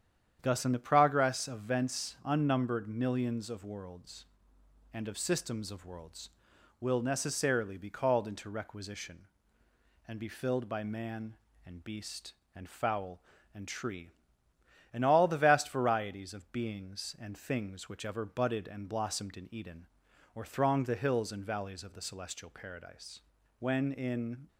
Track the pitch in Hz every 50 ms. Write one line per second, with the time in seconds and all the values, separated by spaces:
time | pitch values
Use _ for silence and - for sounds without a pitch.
0 | _ _ _ _ _ _ _ _ - 131 123 - - 127 123 120 - - 147 147
1 | 147 143 139 143 135 131 127 - - 139 127 107 104 107 127 127 127 127 - -
2 | - - - - - 135 147 151 151 143 135 127 127 120 120 113 101 107 107 113
3 | 123 127 127 127 123 120 117 117 104 113 117 95 95 101 104 101 95 90 90 90
4 | 90 - - - - _ _ _ _ _ _ _ _ _ _ - - - - 117
5 | 110 107 101 - - - 180 - - - 120 110 107 95 101 90 - 90 90 85
6 | 82 78 - - - - _ _ _ _ _ _ - _ _ _ 117 127 127 123
7 | 117 131 139 135 - 151 139 - - 139 131 120 107 98 98 92 95 101 - -
8 | 135 131 127 117 104 107 101 - - 104 101 110 107 - - 104 98 98 101 -
9 | - - 87 85 95 _ _ _ _ _ _ _ _ _ _ _ _ _ _ _
10 | _ - 113 107 113 107 - - - 127 127 127 120 101 110 107 107 107 107 113
11 | 113 113 113 113 110 110 110 _ _ _ _ _ _ - 87 87 85 110 107 107
12 | 101 - - - - - _ _ _ _ _ 95 92 - - - - 113 107 104
13 | 95 92 90 - _ _ - _ _ _ _ 104 98 92 - - - 120 98 87
14 | 85 85 _ _ _ _ _ _ _ _ _ _ _ _ _ - _ _ - 120
15 | 127 135 151 165 180 175 165 143 147 147 147 147 - - - 135 123 120 113 110
16 | 107 101 98 98 95 92 104 101 - _ - 123 117 113 104 101 95 92 98 101
17 | - - - - 120 104 101 - - - 139 120 104 95 95 92 - - 101 -
18 | - 107 95 113 110 90 - 123 123 120 117 107 95 - 104 101 101 92 107 110
19 | 110 107 - - 107 98 - 95 90 - 117 113 101 90 85 82 87 _ _ _
20 | _ _ _ _ - _ _ 113 107 - - - 139 135 139 139 127 120 117 101
21 | 135 139 127 117 110 98 104 101 98 107 107 104 98 98 95 87 92 98 87 -
22 | - - 101 92 90 90 - - - 85 _ - - 95 90 87 87 90 90 -
23 | - - - - _ _ _ _ _ _ _ _ 120 127 131 131 135 139 135 135
24 | 127 123 123 120 117 117 120 127 139 - _